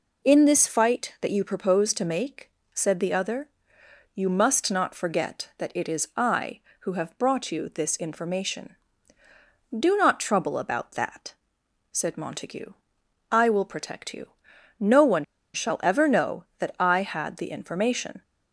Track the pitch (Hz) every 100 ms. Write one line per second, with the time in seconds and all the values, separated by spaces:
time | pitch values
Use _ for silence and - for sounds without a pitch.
0 | _ _ 254 294 294 294 - - 226 247
1 | - - 185 202 190 190 196 190 208 -
2 | 170 165 269 - - _ _ - 202 185
3 | 185 180 185 247 302 _ _ _ - -
4 | _ - 190 185 214 - - 190 185 -
5 | 175 165 - - - _ 170 180 170 160
6 | - - 240 180 - - _ _ - 180
7 | 165 _ 247 269 - 156 143 - 151 -
8 | 165 151 170 185 190 - - _ _ _
9 | _ _ _ - _ _ _ 220 320 403
10 | 330 - - 196 147 143 - 120 - -
11 | 117 - - _ _ _ _ _ _ -
12 | 170 160 151 151 - - - - _ _
13 | _ _ _ 226 233 202 190 156 - -
14 | - - - _ _ - _ _ 202 262
15 | 294 170 147 _ _ - - - - 214
16 | 302 202 139 - _ _ 180 - 180 180
17 | 196 165 151 - 175 151 - 170 233 240
18 | - - _ _ _